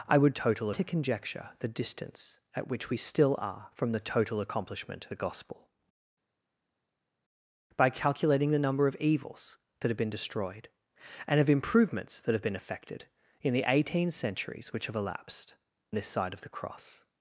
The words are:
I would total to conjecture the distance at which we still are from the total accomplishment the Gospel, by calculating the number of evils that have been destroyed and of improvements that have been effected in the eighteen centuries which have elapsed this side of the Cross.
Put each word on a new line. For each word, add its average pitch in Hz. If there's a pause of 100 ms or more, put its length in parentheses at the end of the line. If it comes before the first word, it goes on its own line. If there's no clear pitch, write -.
I 147
would 143
total 110
to -
conjecture 131
the -
distance - (160)
at -
which 120
we 120
still 139
are 101
from 120
the 110
total 110
accomplishment -
the 101
Gospel, - (2000)
by 131
calculating 143
the 151
number 139
of 135
evils - (240)
that 123
have 110
been 110
destroyed 104 (580)
and 151
of 143
improvements 147
that -
have 110
been 101
effected - (360)
in 135
the 123
eighteen 151
centuries -
which -
have 110
elapsed - (400)
this 104
side 92
of 101
the -
Cross. - (160)